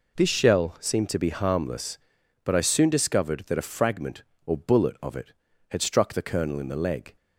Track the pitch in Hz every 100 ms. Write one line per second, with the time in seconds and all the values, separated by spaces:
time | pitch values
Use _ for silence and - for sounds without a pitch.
0 | _ - 180 - 127 98 82 - - 113
1 | 107 87 85 - 95 92 67 60 - -
2 | _ _ _ _ - 90 85 - 160 151
3 | - 104 78 76 - 78 - - 117 104
4 | 69 - _ _ - 78 - 120 78 -
5 | 69 65 - _ _ _ _ 92 - -
6 | 104 - - 90 78 71 67 71 90 67
7 | - _ _